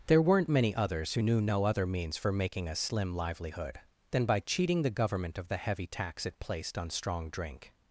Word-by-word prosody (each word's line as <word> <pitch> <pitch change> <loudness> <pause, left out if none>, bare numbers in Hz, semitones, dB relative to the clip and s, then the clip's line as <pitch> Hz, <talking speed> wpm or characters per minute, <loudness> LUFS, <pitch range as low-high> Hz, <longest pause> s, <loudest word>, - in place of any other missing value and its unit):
There 160 -1 +9
weren't 185 0 +5
many 125 -8 +4
others 90 -8 -1
who 115 - +1
knew 115 +1 +4
no 105 -1 +2
other 100 -3 +2
means 85 -4 -3
for 105 - 0
making 95 -3 -2
a 80 - -6
slim 95 -1 -1
livelihood, 85 -2 -6 0.3
than 125 -2 +2
by 115 -4 +3
cheating 175 -2 +2
the 135 - +2
Government 100 -6 -1
of 90 -2 -8
the 100 - -1
heavy 100 -2 -3
tax - - -5
it - - -7
placed - - -5
on 85 -2 -6
strong 85 -3 -3
drink. 80 -6 -9
100 Hz, 215 wpm, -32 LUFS, 85-115 Hz, 0.3 s, There